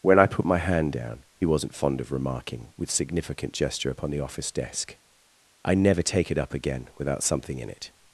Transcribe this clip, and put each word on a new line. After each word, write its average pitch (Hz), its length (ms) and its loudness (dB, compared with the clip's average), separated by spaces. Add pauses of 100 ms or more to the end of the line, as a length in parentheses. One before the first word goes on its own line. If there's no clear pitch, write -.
"When 95 180 10
I 98 60 10
put - 200 0
my 90 120 4
hand 82 360 2
down," 58 320 -8 (120)
he 90 100 0
wasn't 78 280 0
fond 69 260 0
of 62 120 -8
remarking, 64 640 -6
with 65 120 -6
significant - 640 -4
gesture - 380 -2
upon 73 200 -6
the 73 100 -2
office - 320 -8
desk, - 460 -8 (680)
"I 92 100 2
never 95 280 4
take 87 300 0
it 73 60 0
up 69 160 -4
again 65 440 -6
without 69 240 -2
something 69 360 -2
in 57 120 -10
it." - 220 -16 (220)